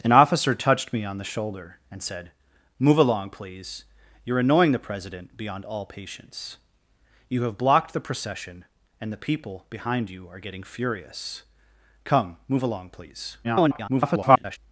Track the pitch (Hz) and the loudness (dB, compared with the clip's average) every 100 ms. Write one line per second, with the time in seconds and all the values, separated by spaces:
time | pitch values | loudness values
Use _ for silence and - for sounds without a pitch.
0 | 117 123 143 160 - 117 135 131 - 113 | 10 8 8 4 0 0 2 2 0 -4
1 | 104 98 98 - 107 98 85 - _ 98 | -4 -8 -8 -6 -6 -8 -14 -20 _ -12
2 | - 90 85 _ _ _ _ _ 135 151 | -10 -10 -12 _ _ _ _ _ 6 6
3 | 131 110 98 - 98 92 92 - - _ | 6 2 -4 -12 -16 -14 -16 -16 -20 _
4 | _ _ - 123 127 160 170 127 - 101 | _ _ -4 0 4 6 4 2 -4 -10
5 | 95 90 87 - 107 98 101 107 98 - | -10 -14 -14 -12 -10 -10 -8 -10 -10 -14
6 | 92 - - - - - _ _ _ _ | -14 -16 -16 -16 -16 -18 _ _ _ _
7 | _ _ _ 127 120 101 127 156 - 165 | _ _ _ -2 -2 0 4 4 2 -10
8 | - 127 107 95 - 90 - _ _ _ | -8 -8 -8 -10 -12 -16 -20 _ _ _
9 | 110 104 - 151 - 95 _ 107 120 123 | -8 -6 -4 -4 -6 -14 _ -10 -4 -2
10 | 104 92 90 92 98 95 92 - 123 104 | -4 -10 -16 -14 -12 -12 -14 -6 -4 -4
11 | 76 - - - _ _ _ _ _ _ | -10 -14 -14 -14 _ _ _ _ _ _
12 | - 139 95 85 - 131 123 101 90 - | 2 2 2 -12 -4 -2 -2 -4 -10 -18
13 | 82 - - - 117 117 160 - 104 131 | -18 -14 -16 -10 -2 2 2 2 -2 0
14 | 143 170 - - 101 - _ | 0 0 6 6 4 -14 _